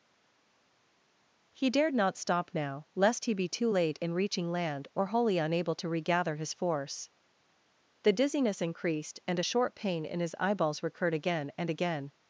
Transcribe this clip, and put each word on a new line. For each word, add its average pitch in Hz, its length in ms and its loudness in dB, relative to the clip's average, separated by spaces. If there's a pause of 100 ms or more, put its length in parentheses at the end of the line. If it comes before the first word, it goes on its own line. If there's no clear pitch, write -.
(1500)
He 262 160 2
dared 285 240 4
not 196 240 2
stop 175 360 0
now, 143 420 -4
lest 202 300 2
he 226 100 0
be 185 120 -2
too 233 220 -2
late 175 340 2
in 170 120 -2
reaching 180 400 0
land 156 420 -2
or 190 120 0
wholly 214 320 2
unable 165 380 0
to 170 120 -6
regather 165 480 0
his 151 160 -6
force. 151 560 -4 (960)
The 214 100 6
dizziness 254 480 2
increased, 165 680 -2
and 180 120 0
a 175 40 0
short 240 340 0
pain 170 300 -2
in 175 160 -4
his 170 200 -2
eyeballs 180 420 0
recurred 165 320 -2
again 151 420 -2
and 170 140 -2
again. 160 420 -2 (180)